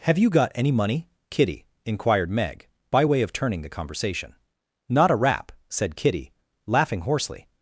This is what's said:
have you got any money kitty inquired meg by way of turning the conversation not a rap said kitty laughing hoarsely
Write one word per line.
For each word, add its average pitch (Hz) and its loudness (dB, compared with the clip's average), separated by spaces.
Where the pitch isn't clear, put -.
have 165 2
you 220 4
got 147 4
any 135 2
money 117 0
kitty 95 0
inquired 104 0
meg 98 -4
by 135 2
way 139 2
of 92 -4
turning 101 -4
the 76 -10
conversation 80 -8
not 151 4
a 139 4
rap 117 -2
said 92 -4
kitty - -2
laughing 117 0
hoarsely - -6